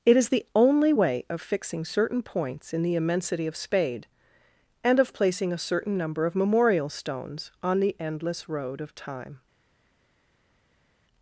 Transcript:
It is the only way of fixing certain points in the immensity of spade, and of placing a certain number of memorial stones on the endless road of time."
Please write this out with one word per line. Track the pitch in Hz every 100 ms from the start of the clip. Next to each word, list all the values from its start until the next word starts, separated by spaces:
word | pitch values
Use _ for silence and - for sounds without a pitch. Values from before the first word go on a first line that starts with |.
It | - 240
is | 247
the | 254 -
only | 214 254 294 302
way | 285 160 123 -
of | 170
fixing | - 196 - 170
certain | 160 - 226 247
points | - 190 135 131 -
in | 165
the | 175
immensity | 170 160 180 180 165 160
of | 156
spade, | - 196 151 117 - _ _ _ _ _ _ _
and | 240 262
of | 254
placing | - 196 180 185
a | 175
certain | - 175 208 196
number | 160 156
of | 165
memorial | 180 196 226 240 180 143
stones | - - 131 - 147 - _
on | 180 190
the | 196 -
endless | 160 156 165 170 -
road | 151 131 139
of | 151
time." | - - 131 127 135 _ _ _ _ _ _ _ _ _ _ _ _ _ _ _ _ _ _